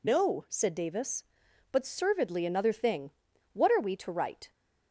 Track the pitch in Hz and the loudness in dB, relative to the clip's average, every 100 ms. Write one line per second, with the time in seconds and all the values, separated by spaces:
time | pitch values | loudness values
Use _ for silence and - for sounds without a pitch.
0 | - 294 392 147 - - 202 165 165 185 | 2 2 2 0 -6 -2 -2 0 -4 -4
1 | 269 - _ _ _ _ _ 269 262 - | -6 -8 _ _ _ _ _ -2 -2 -2
2 | 370 392 185 175 170 185 220 214 233 165 | 0 2 0 -2 0 2 0 2 0 0
3 | 139 _ _ _ _ 196 349 453 202 190 | -8 _ _ _ _ 2 4 4 0 -6
4 | - 170 127 - - _ _ _ _ | -6 -4 -4 -6 -20 _ _ _ _